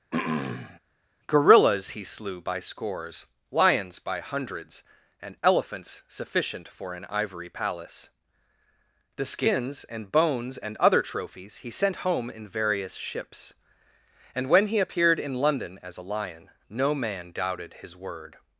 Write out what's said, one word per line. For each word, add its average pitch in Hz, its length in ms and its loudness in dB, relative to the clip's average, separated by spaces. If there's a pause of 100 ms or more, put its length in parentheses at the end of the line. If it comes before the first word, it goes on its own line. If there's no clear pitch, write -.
(1300)
Gorillas 147 640 8
he 107 120 -8
slew 95 380 -6
by 92 180 -2
scores, 90 680 -6 (240)
lions 131 480 2
by 92 220 -4
hundreds, 98 640 -6 (380)
and 98 220 -12
elephants 139 680 0
sufficient 113 580 -4
for 90 280 -10
an 90 120 -10
ivory 95 420 -4
palace. 87 640 -6 (1040)
The 139 80 -4
skins, 131 600 0
and 110 260 -10
bones, 135 460 2
and 107 200 -8
other 170 240 6
trophies, 95 560 -8
he 117 140 -8
sent 196 260 0
home 135 320 0
in 107 200 -12
various 101 480 0
ships; - 580 -10 (800)
and 131 140 -2
when 196 180 8
he 208 140 2
appeared 170 400 4
in 139 160 -2
London 123 480 0
as 90 160 -10
a 92 100 -10
lion, 90 400 -4 (220)
no 135 240 2
man 98 380 -4
doubted 90 420 -4
his 87 200 -14
word. 82 440 -10 (200)